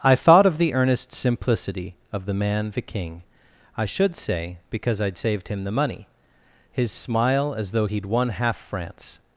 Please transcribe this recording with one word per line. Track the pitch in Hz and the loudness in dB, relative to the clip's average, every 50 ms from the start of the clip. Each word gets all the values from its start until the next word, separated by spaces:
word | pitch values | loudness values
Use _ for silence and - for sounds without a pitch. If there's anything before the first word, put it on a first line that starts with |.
| - | 6
I | 135 135 | 4 4
thought | 131 - 170 165 185 202 | 6 8 8 8 8 8
of | 190 156 | 6 4
the | 151 170 156 - | 2 0 0 2
earnest | 131 127 131 127 - - - - | 2 2 2 2 0 0 -4 -4
simplicity | - - 127 120 - - - 113 - - - 87 90 90 92 - _ _ _ | 0 0 0 0 0 0 0 0 0 0 -6 -6 -6 -8 -8 -12 _ _ _
of | - 98 92 | -8 -6 -4
the | 101 98 | -2 -2
man | 98 104 104 104 107 107 107 | 0 0 0 0 -2 -2 -4
the | 101 123 | -6 -8
King, | - - - 104 90 82 82 87 - _ _ _ _ _ _ _ _ _ _ | -8 -6 -6 -6 -6 -6 -8 -12 -18 _ _ _ _ _ _ _ _ _ _
I | - 110 | -4 -4
should | 101 - - 190 196 - | -4 0 0 0 0 0
say | - - - 95 85 85 87 90 87 _ _ | -4 -4 -2 -2 -2 -2 -6 -8 -12 _ _
because | - 107 - 123 113 98 | -8 -4 -2 -2 0 0
I'd | 104 98 92 | -2 -2 -2
saved | - - 113 107 98 - - | -2 -2 -2 -2 -2 -4 -6
him | 107 98 95 | -6 -4 -4
the | 98 104 | -2 -2
money; | 131 147 127 92 - 98 _ _ _ _ _ _ _ _ _ _ _ _ _ | -2 -2 -2 -4 -8 -14 _ _ _ _ _ _ _ _ _ _ _ _ _
his | _ - 123 113 | _ -2 -2 0
smile | - - - - 113 113 117 127 135 139 143 147 127 | -2 -4 -4 0 0 2 2 2 2 2 0 -2 -4
as | 107 104 90 104 | -4 -6 -2 0
though | 113 107 | 0 0
he'd | 95 104 104 95 | 0 -2 -4 -2
won | 98 107 120 127 | 0 0 0 0
half | 123 98 90 123 117 110 | 0 -2 -2 -2 -2 -2
France! | - - - - 95 85 85 - - - - - - _ _ _ | -4 -8 -8 -6 -6 -6 -8 -10 -12 -12 -12 -12 -14 _ _ _